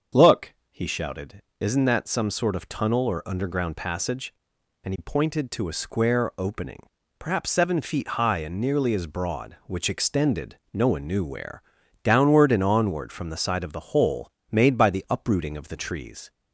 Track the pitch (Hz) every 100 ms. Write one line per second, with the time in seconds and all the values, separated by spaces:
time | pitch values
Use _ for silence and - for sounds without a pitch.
0 | _ 120 165 - - _ _ _ 85 -
1 | 76 71 71 - _ _ 104 135 131 117
2 | - - 107 - 117 92 - - 110 120
3 | 127 85 92 92 92 90 87 76 92 87
4 | - 127 - _ _ _ _ _ 95 95
5 | - 143 156 156 131 - 90 78 - -
6 | 117 123 117 - 95 110 80 - _ _
7 | _ _ 156 180 - - 175 175 - 143
8 | - - 117 90 78 90 127 143 127 104
9 | 82 90 90 73 55 - - 90 - 90
10 | - - 147 85 58 - _ 98 123 78
11 | 71 98 80 57 50 50 _ _ _ _
12 | - 120 143 151 147 107 98 107 107 78
13 | 60 - 85 80 - 90 85 76 - 151
14 | 98 64 58 _ _ 110 131 120 110 92
15 | - 120 - 95 76 76 71 80 - 82
16 | 57 55 - _ _